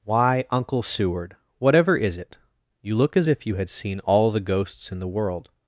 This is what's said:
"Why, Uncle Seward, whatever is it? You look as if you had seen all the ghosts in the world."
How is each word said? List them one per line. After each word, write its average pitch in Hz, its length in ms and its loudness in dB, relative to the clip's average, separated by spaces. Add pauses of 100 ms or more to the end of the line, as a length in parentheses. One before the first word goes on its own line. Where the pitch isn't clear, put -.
"Why, 123 460 2
Uncle 127 320 -2
Seward, 90 540 -4 (240)
whatever 165 360 4
is 95 220 -2
it? - 200 -16 (440)
You 104 140 -4
look 131 200 2
as 170 140 4
if 151 180 0
you 107 100 -2
had 92 140 -4
seen 98 320 -8
all 107 300 4
the 107 80 -2
ghosts 95 540 -4
in 92 80 -8
the 92 100 -6
world." 92 380 -6 (200)